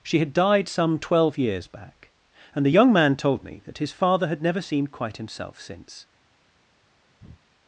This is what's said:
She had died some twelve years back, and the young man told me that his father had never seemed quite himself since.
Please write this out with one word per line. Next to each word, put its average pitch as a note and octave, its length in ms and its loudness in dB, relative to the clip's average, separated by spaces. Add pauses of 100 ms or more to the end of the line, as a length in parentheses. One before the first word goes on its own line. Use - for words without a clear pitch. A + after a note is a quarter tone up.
She - 160 0
had D3 140 -2
died G3 340 2
some E3 320 0
twelve E3 380 0
years G#2 300 -2
back, - 440 -20 (440)
and C#3+ 100 0
the C#3 60 4
young A3+ 220 6
man D3+ 240 4
told C3+ 280 -2
me E2+ 220 -14
that - 120 -16
his D3+ 140 -6
father F#3 360 0
had D3+ 140 -6
never F3 200 -2
seemed C#3+ 300 -4
quite A2 260 -10
himself F#2+ 420 -12
since. - 460 -18 (1600)